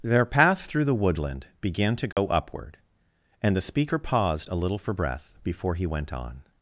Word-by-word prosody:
Their 120 +1 +4
path 165 +10 +5
through 150 -4 0
the 140 -2 +3
woodland 75 - -1 0.2
began 105 +3 0
to - - -2
go 100 0 0
upward, 85 -5 -3 0.6
and 105 -2 +2
the 95 - +1
speaker 145 - +2
paused 95 - 0
a 90 - -6
little 90 +4 -2
for 105 +3 -4
breath 75 -6 -5
before 90 +1 -3
he 90 +1 -3
went 75 -2 -5
on. 60 +1 -10
95 Hz, 190 wpm, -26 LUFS, 80-120 Hz, 0.6 s, path